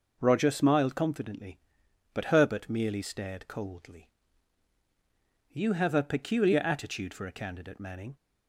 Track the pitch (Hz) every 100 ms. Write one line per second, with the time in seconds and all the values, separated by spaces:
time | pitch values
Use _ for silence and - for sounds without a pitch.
0 | _ _ 123 123 147 - 139 147 131 -
1 | 160 143 107 104 98 - _ _ _ _
2 | _ - - 160 147 104 - 113 110 104
3 | - - 95 95 - 117 98 90 - 85
4 | _ _ _ _ _ _ _ _ _ _
5 | _ _ _ _ _ 143 220 175 175 151
6 | 143 143 - 233 190 147 - 147 - -
7 | 92 - 95 - 101 90 87 - 95 92
8 | 107 143 _ _